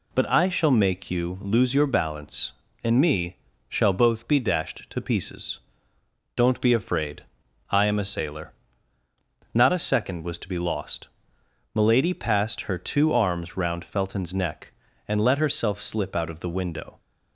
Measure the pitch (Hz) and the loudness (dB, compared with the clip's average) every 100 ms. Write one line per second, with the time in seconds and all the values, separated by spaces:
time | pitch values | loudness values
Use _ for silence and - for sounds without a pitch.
0 | _ - 117 131 185 - 156 120 98 90 | _ -2 2 2 0 0 2 4 2 0
1 | - 90 87 92 98 113 127 135 147 113 | -4 -4 -4 -6 0 2 2 2 2 0
2 | 80 76 73 - - - _ _ 117 120 | -2 -6 -8 -6 -8 -10 _ _ 0 2
3 | 170 98 85 - _ _ _ - 107 92 | 4 2 -2 -8 _ _ _ 2 2 4
4 | 120 113 - 147 110 82 78 - - - | 2 2 0 0 2 -2 -4 -12 -8 -8
5 | - 107 - - - - _ _ _ _ | -2 0 0 -4 -10 -10 _ _ _ _
6 | _ _ _ - 123 123 123 117 - 85 | _ _ _ 2 2 4 2 2 0 -2
7 | 76 76 - _ _ _ _ 98 104 104 | -2 -8 -18 _ _ _ _ 2 2 2
8 | 98 - 78 76 78 _ _ _ _ _ | -2 -4 -6 -8 -12 _ _ _ _ _
9 | _ _ _ _ _ 117 127 175 - 123 | _ _ _ _ _ 2 4 2 0 0
10 | - 87 82 82 92 87 87 76 - - | 0 -6 -6 -8 -4 -2 -2 -4 -6 -10
11 | - _ _ _ _ _ _ 107 107 120 | -12 _ _ _ _ _ _ 2 4 4
12 | 165 180 127 104 107 - - 90 - 143 | 2 -2 0 0 0 -6 -4 -6 -2 0
13 | 156 120 95 87 85 - 87 85 - 104 | 2 2 2 0 -4 -4 -2 -4 -4 -4
14 | 95 101 87 95 87 - - _ _ _ | -2 -4 -2 -2 -2 -4 -18 _ _ _
15 | - 107 113 139 147 - 110 98 - 113 | -4 0 2 2 0 0 0 -2 -2 -2
16 | 95 87 82 82 87 90 90 82 - - | -2 -2 -4 -4 -4 -2 -2 -4 -10 -18
17 | _ _ _ | _ _ _